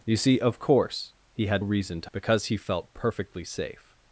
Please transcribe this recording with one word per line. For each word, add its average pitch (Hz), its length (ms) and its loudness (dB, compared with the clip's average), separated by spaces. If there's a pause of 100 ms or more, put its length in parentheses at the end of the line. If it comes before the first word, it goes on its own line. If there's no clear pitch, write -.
You 113 120 2
see, 131 220 4
of 117 200 0
course, - 540 2 (180)
he 107 160 -2
had 101 160 0
reason 98 440 -2
to - 100 -14
because 107 360 0
he 107 100 -2
felt - 360 -4
perfectly 98 520 -6
safe. - 500 -10 (160)